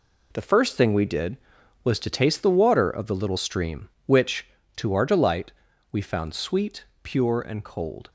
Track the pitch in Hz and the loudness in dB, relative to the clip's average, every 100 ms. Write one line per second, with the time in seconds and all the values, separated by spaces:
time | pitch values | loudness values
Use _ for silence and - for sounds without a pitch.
0 | _ _ _ - - 208 254 - 117 101 | _ _ _ -10 2 2 2 2 2 4
1 | 101 78 85 131 _ _ _ _ 123 107 | 0 -2 -4 -8 _ _ _ _ -2 -2
2 | - - 139 - 202 180 226 185 92 - | -4 0 0 2 2 4 4 4 2 -2
3 | 107 95 98 92 - 95 82 76 - _ | -4 -2 -2 -4 -4 -4 -4 -6 -14 _
4 | - 131 123 - - _ _ - 113 95 | 4 4 4 -6 -12 _ _ -6 -2 0
5 | 139 196 110 85 - _ _ _ _ 107 | 2 4 2 0 -6 _ _ _ _ -6
6 | - 87 80 - - 185 208 - - _ | -4 -6 -6 -8 -4 -2 -4 -8 -20 _
7 | - 139 120 117 - 107 - - 80 50 | -4 0 0 0 -4 -10 -10 -8 -8 -8
8 | - | -16